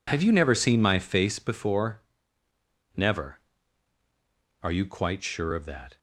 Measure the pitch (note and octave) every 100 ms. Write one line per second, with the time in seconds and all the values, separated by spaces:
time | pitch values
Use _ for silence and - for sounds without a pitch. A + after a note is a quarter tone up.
0 | - D3 G3+ G#3 C#3+ A2+ - A#2 G#2 F#2+
1 | - F#2+ G2+ - - A2+ G#2+ G2+ A2+ G#2+
2 | _ _ _ _ _ _ _ _ _ -
3 | G2+ F#2 C#2 - _ _ _ _ _ _
4 | _ _ _ _ _ _ F2 F2 F#2+ -
5 | F2 F#2+ - - E2 E2 D#2 C#2 C2+ -